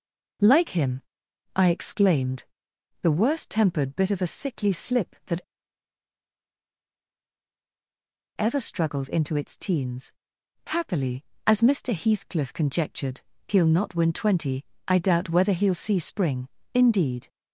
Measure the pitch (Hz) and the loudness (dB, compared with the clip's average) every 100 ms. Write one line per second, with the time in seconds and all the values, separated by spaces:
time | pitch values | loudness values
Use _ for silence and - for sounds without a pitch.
0 | _ _ _ _ 208 294 349 170 135 127 | _ _ _ _ 4 4 2 -2 -2 -4
1 | _ _ _ _ _ - 185 170 - - | _ _ _ _ _ 2 2 2 -4 2
2 | 196 151 127 131 - _ _ _ _ _ | 2 2 -2 -6 -12 _ _ _ _ _
3 | 170 151 240 320 - 214 202 160 135 - | 0 2 0 0 -2 0 0 0 -4 -2
4 | 185 190 180 - 277 - 202 190 - 247 | -2 0 -2 -2 -4 -2 -2 0 0 -2
5 | - _ - 170 _ _ _ _ _ _ | -2 _ -8 -8 _ _ _ _ _ _
6 | _ _ _ _ _ _ _ _ _ _ | _ _ _ _ _ _ _ _ _ _
7 | _ _ _ _ _ _ _ _ _ _ | _ _ _ _ _ _ _ _ _ _
8 | _ _ _ - 208 277 - - 156 139 | _ _ _ -4 -2 -2 -4 -2 -2 -2
9 | 135 170 151 147 - - - 165 127 123 | -2 -2 0 -2 -4 -8 -2 -2 -2 -6
10 | - _ _ _ _ _ - 339 - 156 | -12 _ _ _ _ _ -6 -6 -2 -2
11 | 131 123 _ - - 220 233 285 - 175 | -2 -4 _ -4 0 4 4 2 -4 -2
12 | 220 214 - 160 135 - 147 170 151 - | 0 -2 -2 -4 -4 -2 -2 0 -4 -4
13 | 135 127 _ _ - 196 160 160 214 170 | -6 -8 _ _ -2 2 4 2 0 0
14 | 165 - 214 185 139 131 - - - 185 | 0 0 0 0 -2 -6 -8 -18 -2 0
15 | 185 170 170 165 190 175 202 180 - 196 | 2 0 2 0 0 0 0 0 -2 -2
16 | - - 170 127 127 - - 247 247 214 | -2 -2 -2 -2 -8 -16 -4 2 2 4
17 | 143 123 - _ _ | 0 -4 -10 _ _